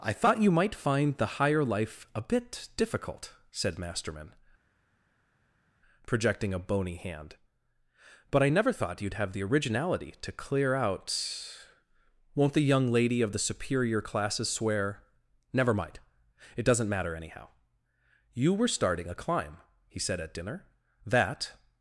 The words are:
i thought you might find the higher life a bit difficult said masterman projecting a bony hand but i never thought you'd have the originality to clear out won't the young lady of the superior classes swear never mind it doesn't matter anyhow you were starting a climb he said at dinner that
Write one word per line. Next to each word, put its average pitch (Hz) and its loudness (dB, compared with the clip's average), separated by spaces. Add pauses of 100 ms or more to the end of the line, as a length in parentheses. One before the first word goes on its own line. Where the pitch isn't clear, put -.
i 107 -2
thought 220 4
you 208 8
might 180 4
find 143 2
the - -2
higher 151 4
life 110 -2
a - -2
bit - -4
difficult - -4 (160)
said - -4
masterman 85 -8 (1700)
projecting 107 0
a 92 -4
bony 90 -2
hand 78 -12 (960)
but 139 4
i 139 6
never 208 4
thought 90 -4
you'd 101 -4
have 95 -2
the 95 -4
originality 120 0
to - -8
clear 139 -2
out - -4 (720)
won't 143 4
the 147 4
young 135 4
lady 120 4
of 104 0
the 104 -4
superior 113 0
classes 104 -2
swear 104 -2 (500)
never 123 4
mind 90 -4 (560)
it 113 -2
doesn't 117 4
matter 85 -2
anyhow 80 -14 (840)
you 147 2
were 233 2
starting 87 0
a 87 -8
climb 87 -6 (320)
he - -12
said 90 -4
at 80 -10
dinner 101 -10 (360)
that 113 0 (240)